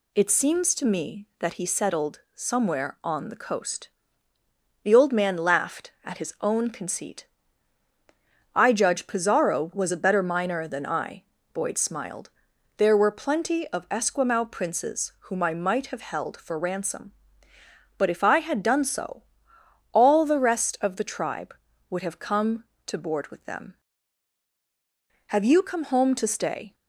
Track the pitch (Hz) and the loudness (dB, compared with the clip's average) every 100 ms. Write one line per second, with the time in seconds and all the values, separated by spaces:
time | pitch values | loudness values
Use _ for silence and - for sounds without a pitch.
0 | _ - 202 - 277 349 359 - 262 190 | _ 0 2 2 2 2 0 0 0 0
1 | 147 202 208 _ 170 - 175 - 202 170 | -4 -10 -18 _ -6 -4 -6 -2 0 0
2 | 151 - _ - - 247 214 143 139 - | -2 -6 _ -10 -4 0 0 0 -4 -6
3 | 135 156 135 113 - 151 - - - _ | -6 -6 -8 -12 -8 -8 -6 -12 -14 _
4 | _ _ _ _ _ _ _ _ 202 226 | _ _ _ _ _ _ _ _ 6 8
5 | 285 226 202 180 170 175 180 - - _ | 8 2 0 0 2 2 0 -12 -20 _
6 | - 180 160 - 208 226 233 226 170 - | -14 -10 -10 -4 -2 0 -2 -6 -8 -8
7 | 151 - _ _ _ _ _ _ _ _ | -10 -16 _ _ _ _ _ _ _ _
8 | _ _ _ _ _ 185 240 208 190 175 | _ _ _ _ _ 2 4 6 2 2
9 | - 190 180 254 269 143 160 202 185 175 | -4 -2 2 2 2 0 -4 -4 -4 0
10 | 190 202 180 175 180 170 160 143 143 160 | 2 2 0 -2 -2 -4 -6 -8 -4 -4
11 | - 180 _ _ _ - 151 - - 156 | -4 -12 _ _ _ -6 -4 -4 -4 -6
12 | 107 107 - _ _ _ _ - 214 208 | -10 -12 -16 _ _ _ _ 2 4 6
13 | 208 208 - 311 320 330 330 175 - 214 | 4 0 -2 -2 0 -4 -2 -8 -4 -4
14 | - - 247 233 233 - 175 170 - - | -4 -2 0 0 -2 -6 -6 -4 -8 -8
15 | - _ - 185 170 165 180 240 269 233 | -10 _ -10 -2 -2 0 0 -2 -4 -14
16 | - 156 127 - - 160 175 190 196 - | -8 -6 -6 -10 -8 -6 -4 -4 -6 -8
17 | 202 _ _ _ _ - - - _ _ | -14 _ _ _ _ -20 -20 -20 _ _
18 | 185 170 202 302 320 262 196 277 269 - | -2 4 4 4 2 -2 2 2 0 -4
19 | - - _ _ _ - _ _ _ 214 | -8 -14 _ _ _ -20 _ _ _ 6
20 | 254 311 302 294 254 233 - - 202 185 | 8 6 4 2 2 2 -2 -2 -4 -4
21 | - - 156 - - - _ _ _ 180 | -8 -4 -4 -4 -10 -18 _ _ _ -6
22 | 180 - - 208 220 226 _ _ - 170 | -6 -8 -4 0 0 -2 _ _ -10 -8
23 | 160 151 - - - - 185 _ _ _ | -4 -4 -6 -14 -12 -12 -12 _ _ _
24 | _ _ _ _ _ _ _ _ _ _ | _ _ _ _ _ _ _ _ _ _
25 | _ _ _ 208 208 339 392 339 294 254 | _ _ _ 0 6 4 4 -6 0 2
26 | 262 262 214 - 165 - 220 _ | 4 2 -2 -2 -4 -6 -12 _